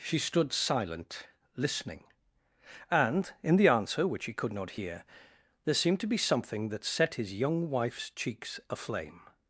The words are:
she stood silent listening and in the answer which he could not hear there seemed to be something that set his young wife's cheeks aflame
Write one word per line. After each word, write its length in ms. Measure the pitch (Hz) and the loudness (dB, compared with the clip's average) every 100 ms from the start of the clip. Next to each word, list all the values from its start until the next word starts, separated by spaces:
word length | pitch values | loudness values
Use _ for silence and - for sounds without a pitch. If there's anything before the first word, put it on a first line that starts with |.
she 140 | - 160 | -2 -2
stood 340 | - 175 147 | 2 0 2
silent 760 | - - 135 92 82 - - - _ _ | 0 0 0 0 -6 -8 -14 -16 _ _
listening 500 | - 135 - - 78 - _ _ _ _ _ - - - | -4 -2 -2 -8 -12 -18 _ _ _ _ _ -20 -20 0
and 420 | 170 117 170 185 - | 4 4 2 -2 -4
in 140 | 170 185 | 4 8
the 100 | 190 | 8
answer 400 | 117 98 - 180 | 6 2 0 0
which 180 | 104 | -2
he 80 | - | -6
could 180 | 110 123 | -4 -4
not 300 | 104 92 - | -4 -6 -6
hear 260 | 92 85 - - - _ _ _ | -6 -8 -14 -20 -20 _ _ _
there 100 | - | -2
seemed 240 | 147 170 185 | 2 2 0
to 60 | 214 | 0
be 120 | 220 | -2
something 500 | - 131 - 107 110 | 2 2 0 -4 -4
that 160 | 104 | -4
set 300 | - - 165 | -6 0 0
his 180 | - 104 | 0 -6
young 380 | 98 139 165 165 | -2 0 0 -2
wife's 400 | 131 117 - - | -2 -2 -4 -12
cheeks 500 | - 127 117 - - _ | -6 -6 -6 -12 -14 _
aflame 520 | 104 - 104 78 - - _ | -8 -6 -6 -8 -14 -20 _